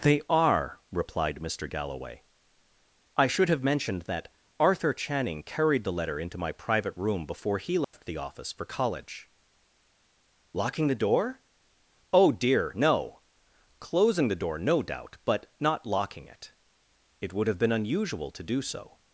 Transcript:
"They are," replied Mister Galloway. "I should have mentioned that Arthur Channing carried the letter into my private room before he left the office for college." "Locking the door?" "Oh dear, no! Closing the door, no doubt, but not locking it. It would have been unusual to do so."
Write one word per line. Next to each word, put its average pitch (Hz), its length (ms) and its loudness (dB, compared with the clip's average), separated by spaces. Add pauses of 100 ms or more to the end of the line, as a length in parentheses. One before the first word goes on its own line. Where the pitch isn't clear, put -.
"They 147 260 4
are," 139 520 2 (120)
replied 78 520 -2
Mister 80 240 -6
Galloway. 67 560 -8 (960)
"I 139 80 6
should 170 240 2
have 143 120 2
mentioned 131 460 0
that 87 240 -4 (260)
Arthur 165 360 4
Channing 117 480 -4
carried 151 420 0
the 98 80 -2
letter 80 260 -2
into 85 220 -6
my 82 120 -2
private 107 440 -2
room 92 300 -2
before 101 320 -4
he 180 200 -2
left - 280 -6
the - 100 -6
office - 340 -8
for - 140 -10
college." - 640 -6 (1300)
"Locking 131 340 0
the 135 60 2
door?" 123 480 0 (720)
"Oh 180 180 8
dear, 113 420 2
no! 104 460 0 (580)
Closing 180 500 2
the 92 140 0
door, 80 160 -2
no 131 240 2
doubt, - 440 -10
but - 340 -2
not 151 240 -2
locking 98 420 -2
it. - 260 -20 (680)
It 92 140 -6
would 104 120 0
have 101 120 0
been 113 140 2
unusual 107 580 -2
to - 140 -12
do 120 180 -2
so." - 380 -12 (140)